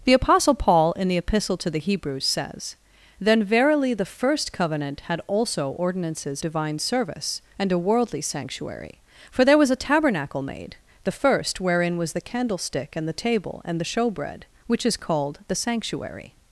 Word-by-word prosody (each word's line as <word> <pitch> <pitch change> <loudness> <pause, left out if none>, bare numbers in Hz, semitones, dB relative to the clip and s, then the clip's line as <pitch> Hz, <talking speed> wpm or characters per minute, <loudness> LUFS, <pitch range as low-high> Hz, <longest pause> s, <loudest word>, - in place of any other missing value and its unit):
The 255 - +6
apostle 305 +2 +6
Paul, 165 0 +5
in 190 0 -2
the 180 - +1
Epistle 190 +2 0
to 175 - -3
the 155 -2 -3
Hebrews, 145 -6 -3
says: - - -2 0.4
"Then 220 +2 +5
verily 260 +5 +4
the 200 -4 -2
first 280 - -1
covenant 150 -5 -3
had 170 -1 -4
also 200 -9 0
ordinances 165 -5 -4
divine 155 -2 -3
service, 235 -3 -2 0.2
and 195 -1 -1
a 180 - +3
worldly 220 +6 +1
sanctuary. - - -7 0.3
For 255 -1 +4
there 285 +2 +9
was 300 -3 +6
a 260 - +1
tabernacle 220 - +1
made; 135 - -10 0.3
the - - -1
first, 270 -8 +1
wherein 175 -1 +1
was 170 -3 -3
the 175 - -4
candlestick, 180 - -4
and 160 0 -4
the 160 - -4
table, 230 +4 -2
and 170 -1 -4
the 170 - -3
showbread; 230 +3 -3 0.2
which 235 0 0
is 230 -6 +2
called 145 -1 -3
the 190 - -2
sanctuary. 230 +2 -4
190 Hz, 170 wpm, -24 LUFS, 160-240 Hz, 0.4 s, there